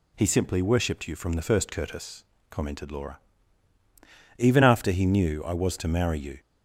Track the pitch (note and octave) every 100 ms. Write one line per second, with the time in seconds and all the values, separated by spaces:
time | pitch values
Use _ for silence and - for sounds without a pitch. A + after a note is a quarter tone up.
0 | _ - G2+ B2 B2+ F#2 F#2 A#2+ - -
1 | - D#2 F2+ E2 - G#2 - - C#2+ F2
2 | - - _ _ _ - D2+ D2+ D2 D2
3 | C#2 C#2 _ _ _ _ _ _ _ _
4 | _ - _ - A#2+ C3 C3 A2+ G#2 F#2
5 | F#2+ G2+ E2+ D2+ - F2 F#2 - F2 E2
6 | F2 D#2 C#2 C2+ _ _